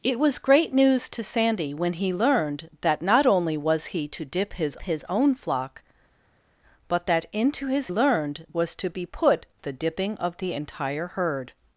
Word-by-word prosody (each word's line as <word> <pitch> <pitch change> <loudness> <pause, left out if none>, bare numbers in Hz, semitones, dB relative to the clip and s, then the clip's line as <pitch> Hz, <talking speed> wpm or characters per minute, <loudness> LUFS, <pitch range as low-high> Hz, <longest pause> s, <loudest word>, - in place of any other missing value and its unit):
It 250 0 +1
was 295 -2 +2
great 275 +2 +5
news 265 -1 +5
to 230 - -4
Sandy 220 -9 0
when 175 +3 -1
he 185 +2 -2
learned 180 - +1
that 155 -1 +1
not 245 +9 +5
only 175 -7 +3
was 160 +1 0
he 160 -5 -4
to 155 +2 -8
dip 185 +9 -3
his 155 -5 -3
his 165 -5 -3
own 265 +9 +3
flock, 130 - -5 1.1
but 175 0 -1
that 165 -2 +2
into 270 +5 0
his 275 0 -1
learned 175 - +1
was 170 0 -1
to 185 - -3
be 180 +1 -7
put 290 - +2 0.2
the 140 - -6
dipping 190 +9 -3
of 175 0 -4
the 185 -2 -4
entire 145 +2 -5
herd. 165 -9 -3
180 Hz, 180 wpm, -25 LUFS, 160-235 Hz, 1.1 s, great